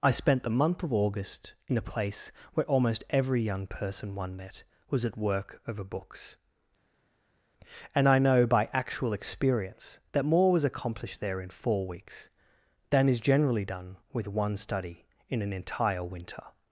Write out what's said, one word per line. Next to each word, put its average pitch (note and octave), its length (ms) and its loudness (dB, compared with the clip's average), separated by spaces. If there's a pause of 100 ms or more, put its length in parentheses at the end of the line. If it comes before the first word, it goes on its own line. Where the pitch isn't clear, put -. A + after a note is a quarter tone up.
I C#3 60 6
spent C3 320 2
the - 80 -4
month D3 320 2
of D3+ 100 -2
August G#2 600 0 (140)
in B2+ 100 2
a A2 100 -2
place - 440 -4 (240)
where D#3 100 0
almost B2 460 2
every C3 320 2
young G2 240 -2
person G2 480 -6
one F#2+ 200 -6
met F#2 280 -14 (260)
was B2 160 0
at A2 100 -2
work G2+ 520 -2
over G#2 160 -6
books; - 540 -10 (1600)
and C#3 140 6
I C3+ 100 8
know C3 280 6
by A2+ 260 2
actual B2+ 400 -2
experience G#2+ 880 -2 (120)
that C#3 120 0
more E3+ 300 4
was E3 120 4
accomplished - 560 -4
there F#2+ 200 -4
in F#2 100 -10
four G2 380 -2
weeks - 420 -14 (640)
than C3+ 160 4
is B2 120 2
generally C3+ 440 2
done F#2 320 -10 (160)
with G#2+ 160 -4
one G#2 280 0
study F2+ 480 -6 (240)
in A#2 140 -2
an G2+ 100 -2
entire F#2+ 520 -2
winter." F2+ 400 -10 (280)